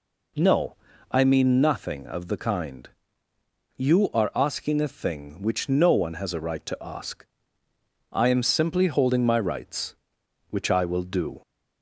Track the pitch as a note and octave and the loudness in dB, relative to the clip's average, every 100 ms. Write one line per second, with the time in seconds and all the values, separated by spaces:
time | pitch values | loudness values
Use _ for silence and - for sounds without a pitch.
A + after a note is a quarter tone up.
0 | _ _ _ D3 F#3 G2+ C#2 _ _ - | _ _ _ 0 2 2 0 _ _ -20
1 | _ C3 C3+ C3+ C3 B2+ D3+ - - C#2+ | _ 2 4 4 4 4 2 0 -4 -8
2 | B1+ E2 F2+ G#2 A#2 G2 D#2 C2 - _ | -6 -8 -4 -4 -2 -2 -4 -10 -18 _
3 | _ _ _ _ _ _ _ - C3 F3+ | _ _ _ _ _ _ _ -4 2 2
4 | G#3 A#2 G#2+ A#2 C#3+ - - D3+ D3+ - | 2 0 0 0 -2 -2 -2 -2 -2 -2
5 | F#2 D2+ D2 E2+ G2+ A2+ - C3+ F3 B2 | -4 -4 -10 -4 -4 -4 -2 2 4 2
6 | E2 E2 F#2+ E2+ D#2+ E2 - - E2+ E2 | 0 -4 -6 -4 -4 -6 -6 -10 -8 -10
7 | - - - _ _ _ _ _ _ _ | -12 -16 -20 _ _ _ _ _ _ _
8 | _ F2+ B2 B2+ A#2 - E3 F3+ F#3 D3 | _ 0 2 2 0 0 0 0 0 2
9 | B2+ B2 A#2+ A#2 F#2+ C2+ B1 - - _ | 2 2 2 2 0 -4 -8 -10 -12 _
10 | _ _ _ _ _ G2+ - F#2 F2 F2+ | _ _ _ _ _ -6 0 0 2 -2
11 | F2+ F#2 D#2 C#2+ _ _ _ _ | 0 -2 -2 -8 _ _ _ _